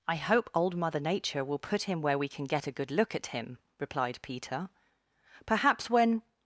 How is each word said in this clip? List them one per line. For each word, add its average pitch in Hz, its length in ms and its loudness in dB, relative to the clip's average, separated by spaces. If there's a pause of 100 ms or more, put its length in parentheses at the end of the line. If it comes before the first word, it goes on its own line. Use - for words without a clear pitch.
"I 165 80 2
hope 208 400 2
Old 175 200 4
Mother 165 240 0
Nature 147 460 -2
will 143 140 -2
put - 240 -2
him 175 180 -2
where 143 160 2
we 143 100 -2
can 143 180 -8
get 143 200 -2
a 143 60 -4
good 135 180 -6
look 185 240 0
at - 140 -6
him," 123 320 -8 (180)
replied 131 460 -2
Peter. 135 460 -6 (760)
"Perhaps 226 460 2
when 233 320 6 (220)